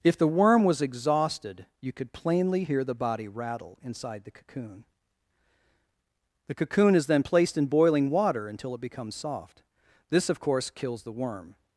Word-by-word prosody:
If 170 0 +4
the 165 - +4
worm 210 +8 +6
was 170 -6 +2
exhausted 135 - -2
you 130 -1 -8
could 130 -3 -10
plainly 185 +2 0
hear 140 -6 -1
the 130 -2 -5
body 115 -3 -4
rattle 115 +2 -9
inside 110 -4 -11
the 105 - -18
cocoon. 115 -5 -15 1.6
The - - -6
cocoon 200 +5 +4
is 160 -5 +3
then 150 -3 +3
placed 175 +2 +2
in 145 - +2
boiling 150 -1 +4
water 175 - 0
until 115 +5 -10
it 120 - -10
becomes 120 -4 -10
soft. - - -10 0.5
This, 180 +3 +2
of 175 - -1
course, 130 -3 -1
kills 120 -7 -8
the 115 - -12
worm. 115 -6 -9
135 Hz, 170 wpm, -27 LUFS, 115-165 Hz, 1.6 s, worm